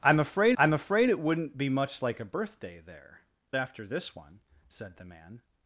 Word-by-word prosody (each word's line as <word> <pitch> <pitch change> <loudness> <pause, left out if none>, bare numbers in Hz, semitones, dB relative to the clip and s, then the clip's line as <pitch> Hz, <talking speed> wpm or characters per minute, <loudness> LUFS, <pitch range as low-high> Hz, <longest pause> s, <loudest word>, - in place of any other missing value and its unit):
"I'm 155 - +7
afraid 205 - +3
I'm 155 - +6
afraid 205 - +3
it - - +2
wouldn't 160 -3 -2
be 140 0 -1
much 135 +1 -2
like 120 -3 -3
a - - -8
birthday 115 - -9
there; 90 +2 -22 0.3
after 130 -4 -5
this - - -7
one," 85 +8 -21 0.3
said 95 +2 -14
the 90 - -19
man. 90 +7 -21
135 Hz, 190 wpm, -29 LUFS, 100-155 Hz, 0.3 s, I'm